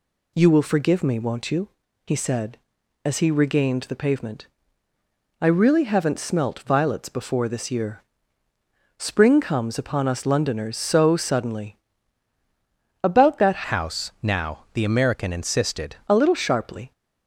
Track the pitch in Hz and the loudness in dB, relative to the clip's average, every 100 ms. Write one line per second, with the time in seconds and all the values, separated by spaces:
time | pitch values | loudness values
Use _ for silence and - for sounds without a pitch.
0 | _ _ _ 165 170 151 143 156 147 185 | _ _ _ 4 6 6 4 0 2 0
1 | 143 117 117 117 - 156 208 _ _ _ | 0 -2 -4 -6 -4 -4 -4 _ _ _
2 | - 151 - 123 110 - _ _ _ _ | -6 -4 -2 -4 -4 -12 _ _ _ _
3 | 147 139 165 147 143 147 135 127 - 131 | -6 0 0 2 2 2 0 -2 -4 -6
4 | 143 135 113 107 - _ _ _ _ _ | -2 -2 -6 -12 -18 _ _ _ _ _
5 | _ _ _ _ 165 170 233 320 247 202 | _ _ _ _ 0 4 4 4 2 0
6 | 160 - - 175 127 - - 139 156 101 | 0 -4 -4 -2 -2 -4 -2 0 0 -4
7 | - 127 - 127 117 117 - 120 107 107 | -8 -12 -4 -4 -2 -6 -6 -4 -6 -10
8 | _ _ _ _ _ _ _ _ _ _ | _ _ _ _ _ _ _ _ _ _
9 | - - 226 294 - 135 113 - - 147 | -4 4 6 6 2 -2 -2 -6 -4 -2
10 | 135 127 135 139 151 110 110 107 - 160 | -2 -2 0 0 0 -4 -6 -8 0 4
11 | 156 165 - 131 113 110 104 _ _ _ | 4 2 0 -2 -2 -8 -10 _ _ _
12 | _ _ _ _ _ _ _ _ _ _ | _ _ _ _ _ _ _ _ _ _
13 | 190 180 285 - 196 190 - 95 82 - | 2 4 4 4 0 0 -4 -4 -4 -8
14 | - _ 110 95 80 76 _ - 107 113 | -12 _ -2 -2 -4 -10 _ -4 -2 0
15 | 131 110 95 87 - 87 - - 76 - | 0 -2 -6 -6 -4 -2 -2 -6 -12 -14
16 | - 208 302 339 - 120 - - 123 _ | 0 2 2 0 0 -2 -2 -16 -16 _
17 | _ _ | _ _